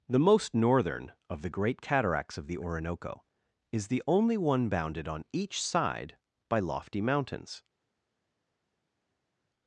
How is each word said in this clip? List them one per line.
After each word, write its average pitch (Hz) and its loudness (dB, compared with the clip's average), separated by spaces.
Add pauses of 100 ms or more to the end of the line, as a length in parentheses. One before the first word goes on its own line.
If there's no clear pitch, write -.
The 127 4
most 202 4
northern 113 2 (160)
of 80 -6
the 87 -4
great 101 -2
cataracts 95 0
of 73 -10
the 85 -4
Orinoco 85 -6 (480)
is 110 -4
the 127 0
only 220 4
one 135 2
bounded 80 -2
on 78 -6
each 190 -6
side 78 -2 (300)
by 113 2
lofty 80 -4
mountains. - -4 (2000)